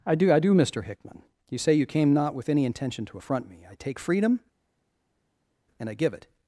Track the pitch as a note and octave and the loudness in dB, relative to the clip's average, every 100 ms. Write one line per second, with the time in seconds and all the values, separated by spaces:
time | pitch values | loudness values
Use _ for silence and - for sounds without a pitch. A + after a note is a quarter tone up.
0 | - D#3+ F#3+ D3+ F#3 F#3+ - A#2 G2 G2+ | 0 2 4 4 6 4 4 -2 -10 -14
1 | - - _ _ _ C3+ - D#3 C3 D#3 | -16 -20 _ _ _ -2 0 0 0 2
2 | D3 C#3+ D3 C3 A#2+ D3 B2+ - C3 A#2+ | 2 2 0 -6 -2 0 0 -4 -8 -8
3 | G#2+ F#2+ - C3 G2+ F#2 - - C#3 C3 | -10 -12 -4 -4 -4 -20 -20 -12 -10 -8
4 | - F#3+ A3 B3 _ _ _ _ _ _ | -2 0 2 0 _ _ _ _ _ _
5 | _ _ _ _ _ _ _ _ A2 G#2+ | _ _ _ _ _ _ _ _ -10 -2
6 | D#3 F2 - _ | -2 -2 -20 _